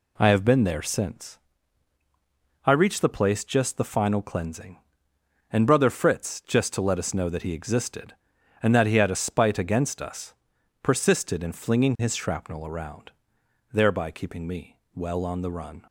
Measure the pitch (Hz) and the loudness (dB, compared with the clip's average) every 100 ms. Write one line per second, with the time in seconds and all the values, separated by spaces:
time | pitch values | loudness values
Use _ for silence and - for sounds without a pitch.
0 | _ - 107 101 101 131 98 76 - - | _ 2 4 6 4 4 2 0 -4 -4
1 | 98 - - - _ _ _ _ _ _ | -4 -6 -20 -20 _ _ _ _ _ _
2 | _ _ _ _ _ _ - 143 196 - | _ _ _ _ _ _ 2 4 4 2
3 | 165 - 101 104 - 135 127 - - 117 | -2 2 0 0 0 0 0 -4 -2 0
4 | 104 104 - 92 82 82 95 90 _ _ | 2 0 -2 -6 -6 -10 -16 -20 _ _
5 | _ _ _ _ _ 110 113 151 127 - | _ _ _ _ _ 2 4 6 4 2
6 | 165 - - - - 123 - - 95 90 | 0 0 -6 -12 0 0 0 -2 -2 -2
7 | - 98 87 85 92 80 - 120 - - | -2 -2 -2 -2 -6 -8 -2 -2 -4 -12
8 | - - _ _ _ _ 113 120 110 110 | -18 -20 _ _ _ _ 2 4 4 4
9 | 98 92 - - 113 104 92 110 143 - | 4 0 -2 2 2 2 0 0 0 -6
10 | - - - _ _ _ _ _ - 131 | -12 -14 -18 _ _ _ _ _ -2 2
11 | - 180 - 87 85 - - 117 135 120 | 2 2 0 -6 -6 -6 0 2 2 0
12 | 117 - - 78 - 80 80 82 78 76 | -2 -4 -4 -6 -8 -12 -8 -8 -10 -12
13 | - _ _ _ _ _ _ 107 107 92 | -20 _ _ _ _ _ _ 2 2 2
14 | 80 - 87 85 82 87 - _ _ - | -8 -8 -10 -8 -8 -8 -12 _ _ -10
15 | 85 87 90 90 90 87 76 78 _ | -6 -4 -4 -4 -6 -8 -12 -16 _